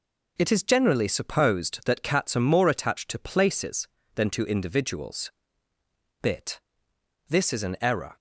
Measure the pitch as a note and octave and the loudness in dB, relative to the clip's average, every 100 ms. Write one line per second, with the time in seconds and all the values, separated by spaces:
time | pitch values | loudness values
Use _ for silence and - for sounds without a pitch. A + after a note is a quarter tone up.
0 | _ _ _ - F3 G#3 - B3+ B3+ B2+ | _ _ _ -2 2 2 4 4 4 4
1 | G2+ - - - C#3 F#2 E2+ - - - | 0 -2 -2 2 4 2 -4 -4 -2 -2
2 | - C#3+ - B2+ B2 E3+ F3+ - A#2+ - | 0 -2 0 0 4 6 4 2 -2 -4
3 | - - - F#3 G3 - F#2+ - - _ | -8 -10 -2 2 2 0 -6 -8 -10 _
4 | _ - G#2+ - G2+ G#2 F2+ A2+ C3 D#2+ | _ -2 -2 -2 -2 -2 -2 -4 -4 -8
5 | A#1 - - _ _ _ _ _ _ _ | -8 -10 -12 _ _ _ _ _ _ _
6 | _ _ A#2+ E2+ - - _ _ _ _ | _ _ -4 -2 -8 -12 _ _ _ _
7 | _ _ _ E3 - A2+ G2 F#2 A#2+ G#2+ | _ _ _ 0 0 -4 -4 -2 -2 -2
8 | C2+ - | -6 -14